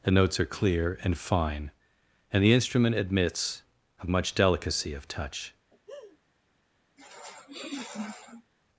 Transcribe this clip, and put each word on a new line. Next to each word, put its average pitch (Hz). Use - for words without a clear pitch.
The 101
notes 95
are 90
clear 87
and 87
fine, 76
and 98
the 107
instrument 120
admits 92
of 85
much 90
delicacy 82
of 69
touch. -